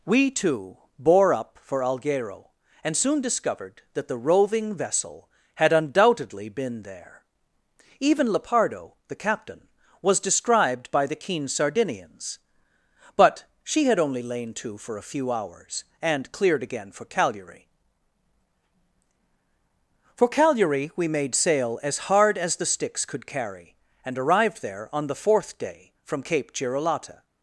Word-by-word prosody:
We 265 +8 +4
too 130 - -2 0.2
bore 175 +8 +6
up - - -6
for 135 -2 -4
Alghero, 130 +1 -3 0.4
and 155 0 -1
soon 285 - +3
discovered 245 - -4
that - - -6
the - - -5
roving 200 - +2
vessel - - -3 0.3
had 160 0 +4
undoubtedly 160 - +3
been 120 0 -7
there: 95 -3 -18 0.8
even 290 -5 +2
Lepardo, 235 - 0
the - - -9
captain, - - -4 0.3
was 195 -1 +4
described 195 - +2
by 140 - +2
the 155 +2 -5
keen 160 -5 -5
Sardinians. 150 - -2 0.8
But - - +6 0.2
she 310 - +1
had 235 -8 +3
only 135 -6 -1
lain 120 -2 -8
to 105 -4 -9
for 105 - -9
a 100 - -14
few 130 -4 -4
hours, 115 -2 -7 0.2
and 155 -4 -1
cleared 380 - +2
again - - -9
for - - -15
Cagliari. - - -2 2.5
For 245 - +5
Cagliari 215 - +3
we 175 -2 -1
made 145 -5 -2
sail 120 -5 +2
as 145 +4 -3
hard 205 +1 +5
as 175 -3 0
the - - -5
sticks - - 0
could - - -11
carry, 90 -5 -8 0.3
and 130 0 -8
arrived 185 +12 +2
there 105 +2 -9
on 150 0 -3
the 140 -1 -5
fourth 210 0 +1
day - - -11
from - - -6
Cape - - -3
Girolata. 140 +3 -3
155 Hz, 140 wpm, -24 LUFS, 125-210 Hz, 2.5 s, bore